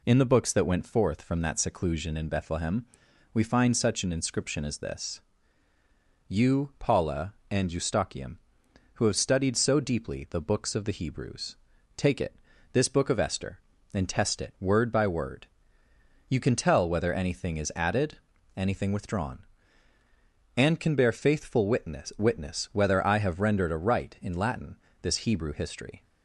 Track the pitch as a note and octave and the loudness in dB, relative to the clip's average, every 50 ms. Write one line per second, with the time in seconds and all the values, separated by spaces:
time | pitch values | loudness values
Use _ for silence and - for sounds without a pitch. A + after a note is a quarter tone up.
0 | _ A#2+ A#2+ C3 C3+ A#2+ C3 A#2 - - - - F2+ E2 F2+ E2+ - - - A#2+ | _ 6 6 6 6 6 6 4 4 4 2 2 2 4 2 0 0 0 0 2
1 | G#2 E2 D2 - - - E2+ E2+ E2 D#2+ - - - F2 - - - F2 E2 D#2 | 2 2 0 -4 -6 -4 -2 0 0 -2 -2 -2 -4 -4 -4 -2 -2 0 0 -2
2 | D#2 E2 D#2 D#2+ D#2+ D2+ D#2 D#2 - - D#2+ D#2+ E2 D#2+ F#2 B2 A#2+ _ _ _ | -2 -4 -4 -4 -4 -2 -4 -4 -2 -4 -4 -2 -2 -2 -2 -2 -4 _ _ _
3 | _ _ _ _ _ _ _ A2+ A2 - - B2 B2 B2 A#2 - - A#2+ G#2 - | _ _ _ _ _ _ _ -2 0 2 2 2 2 2 2 2 0 -2 -2 -2
4 | - F2+ E2 E2 - - - G#2+ - - - - D2 D2+ D2 - - - E2+ - | -4 -4 -4 -4 -6 -4 -6 -6 -6 -6 -6 -6 -6 -6 -6 -6 -8 -8 -8 -8
5 | - - - - _ _ _ _ _ _ _ _ _ _ _ _ _ _ _ _ | -10 -12 -12 -14 _ _ _ _ _ _ _ _ _ _ _ _ _ _ _ _
6 | _ _ _ _ _ _ F#2 G2+ B2 B2+ C3+ C#3 C#3+ C#3+ _ _ - - A#2 F#2+ | _ _ _ _ _ _ 0 2 4 4 4 2 0 -4 _ _ 0 2 4 4
7 | E2 D2+ C#2 C#2+ E2 G2+ - _ _ - G2+ G2 F#2+ F2 E2+ E2+ - - - G#2+ | 4 2 -2 -4 -6 -8 -10 _ _ -4 -2 0 0 0 -2 -4 -4 -2 -2 -2
8 | F#2+ - - C2 C2 B1 - - _ _ _ _ _ _ _ - _ _ _ - | -2 -2 -6 -12 -12 -12 -14 -16 _ _ _ _ _ _ _ -20 _ _ _ 0
9 | A#2 G#2+ F#2+ - - - C3 C3+ C#3 C3+ A#2+ - - - C3+ D3+ C3 - B2 G#2+ | 2 2 2 0 2 2 2 2 2 0 0 0 2 2 2 2 2 0 -2 -2
10 | - - C#2 C2 C#2+ - - F2 D2+ - G#2 - - - - A2+ G2 G#2+ G2 - | -2 -6 -8 -8 -8 -6 -6 -6 0 0 -2 -2 -2 -4 -6 -4 -4 -4 -4 -4
11 | F2 D2 - - A#1+ - - - - - - _ _ _ _ _ _ _ _ - | -6 -6 -6 -8 -12 -12 -12 -12 -14 -14 -14 _ _ _ _ _ _ _ _ 0
12 | - C#3+ C#3 - - - _ - - _ - - - _ - B2 B2+ - - C#3 | 2 2 2 2 -4 -6 _ -16 -20 _ -20 -20 -20 _ 2 2 2 4 2 2
13 | C3+ - C3 G2 D#2+ - - - - - F2 - _ _ _ _ _ _ - G2+ | 2 2 2 0 0 0 -2 -6 -8 -10 -12 -14 _ _ _ _ _ _ -2 -2
14 | F#2 - - - G#2 - - - - - _ _ F#2+ F#2 G2+ A2 A#2+ A#2 A2+ A2 | -2 0 0 0 0 0 -2 -6 -8 -10 _ _ 0 2 4 4 4 2 2 2
15 | G#2+ G2 E2+ D#2+ C#2 C2+ B1+ - - _ _ _ _ _ _ _ _ _ _ _ | 2 2 0 -2 -4 -6 -8 -14 -18 _ _ _ _ _ _ _ _ _ _ _
16 | _ _ _ _ _ _ C3 B2+ - C#3+ A#2+ - - F3+ E3 A#2 F2+ E2+ F2 E2 | _ _ _ _ _ _ -2 0 2 0 0 2 2 4 4 4 4 2 0 0
17 | E2+ F2 - F#2 F#2 F#2 E2+ - - F2+ E2 D#2 D2+ - - E2+ E2+ F2 G2+ B2 | 0 0 0 0 -2 -2 -4 -4 -6 -4 -4 -4 -6 -6 -4 -2 -2 0 0 0
18 | D3+ E3+ - - _ _ _ _ _ _ _ G#2 F#2+ G2 F#2 - G2+ G2 G2+ G2+ | -2 -2 -6 -18 _ _ _ _ _ _ _ -4 -2 -2 -2 -2 -2 -2 -2 -4
19 | - - A#2 G2+ D#2 C2+ B1 - - - _ _ _ _ _ _ _ _ _ _ | -4 -4 -4 -4 -4 -6 -8 -14 -18 -20 _ _ _ _ _ _ _ _ _ _
20 | _ _ _ _ _ _ _ _ _ _ _ A#2+ B2+ D#3 E3 - - D#3+ D3+ C3 | _ _ _ _ _ _ _ _ _ _ _ 2 2 2 2 2 0 0 2 4
21 | B2+ A#2 A2 - - C#3 D3+ D3 - - - B2 G2+ G2 A#2+ - - E2+ D2 C2+ | 4 2 2 2 2 2 2 2 -4 -2 0 0 2 2 0 0 -2 -6 -10 -10
22 | - - - - G#2 A#2 - - D2+ C2+ - - - - - G2+ G2+ F#2 F#2+ F#2+ | -12 -14 -6 0 0 0 0 0 -8 -10 -8 -10 -10 -4 0 2 4 4 4 2
23 | - F#2+ G#2 G#2+ G2+ F#2+ E2 F2 G2+ G#2+ G#2 F#2+ F2+ D#2+ E2 D#2+ E2+ A2 A#2+ A2+ | 4 2 2 2 2 0 0 0 0 0 2 2 0 0 -2 -2 0 0 0 0
24 | - - - - - G2 F2 F2 G2+ A#2+ - - C#2+ C#2+ - _ _ _ _ _ | -2 -8 -14 -12 -8 -6 -4 -2 -2 -4 -4 -6 -10 -14 -16 _ _ _ _ _
25 | - F2+ F2 - - A#2 A2 E2 D#2+ D2+ C#2+ - E2+ - - - - - - - | -4 -4 -4 -2 0 0 0 0 -2 -6 -4 -6 -6 -6 -6 -14 -14 -14 -16 -18
26 | _ _ _ _ | _ _ _ _